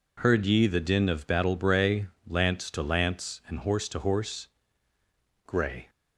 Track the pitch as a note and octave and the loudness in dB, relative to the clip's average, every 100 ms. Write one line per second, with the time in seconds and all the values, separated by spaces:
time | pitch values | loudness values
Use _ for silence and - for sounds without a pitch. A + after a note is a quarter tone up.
0 | _ - B2 A#2 G2 G#2+ A2+ F2 E2 G2 | _ -2 2 4 4 4 4 2 2 2
1 | G2 D#2+ - F2 F2+ F2+ F#2+ F#2+ G2 G#2 | 2 0 0 0 0 0 2 2 2 0
2 | G2 _ - F2 F#2 F2+ - - D2 E2 | -4 _ -4 0 0 0 -6 -6 -2 0
3 | F2 F2+ - - - D#2 G2+ G#2 - G2 | 0 -2 -10 -14 -10 -6 -2 -4 -4 -4
4 | F#2 G2 G#2+ - - _ _ _ _ _ | -2 -2 -4 -12 -16 _ _ _ _ _
5 | _ _ _ _ - F#2 C#2 B1 - _ | _ _ _ _ -4 -2 -2 -6 -16 _
6 | _ | _